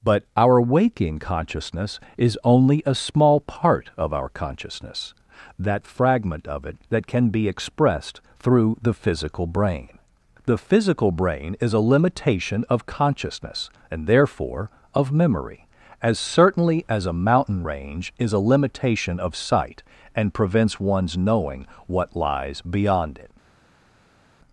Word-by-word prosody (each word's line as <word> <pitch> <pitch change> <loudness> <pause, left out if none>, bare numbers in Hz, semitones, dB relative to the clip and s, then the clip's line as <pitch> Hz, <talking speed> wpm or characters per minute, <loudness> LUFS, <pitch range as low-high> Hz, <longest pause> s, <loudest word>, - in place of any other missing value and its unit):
But 105 -3 +3
our 125 +1 +7
waking 120 - +2
consciousness 100 +6 -6 0.2
is 120 -4 +2
only 130 +5 +6
a 135 -2 +1
small 150 +1 +4
part - - 0
of - - -3
our - - -4
consciousness - - -9 0.4
that 100 +2 -3
fragment 115 - 0
of 70 -2 -8
it - - -11
that 115 -1 -1
can 120 -1 +2
be 110 -1 0
expressed 95 - -1 0.2
through 115 -3 +3
the 120 -1 +1
physical 85 -1 -4
brain. 90 -5 -2 0.6
The - - +3
physical 180 - +2
brain 85 0 -3
is 120 -2 -1
a 110 - +3
limitation 125 - +1
of 120 -3 0
consciousness, 145 -1 -3 0.2
and 80 0 -8
therefore 115 -4 +2 0.3
of 140 0 +1
memory, 170 +2 0 0.3
as 115 -1 +1
certainly 170 -2 +4
as 105 -5 -1
a 90 - -2
mountain 100 0 +2
range 75 +2 -8
is 120 -3 -1
a 105 - +3
limitation 115 -5 +1
of 90 -3 -5
sight - - -2 0.3
and 105 -4 -1
prevents 110 0 +1
one's 95 -3 -1
knowing 90 -10 -1 0.2
what - - -3
lies 70 +2 -3
beyond 90 -5 -1
it. - - -23
110 Hz, 135 wpm, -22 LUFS, 90-125 Hz, 0.6 s, our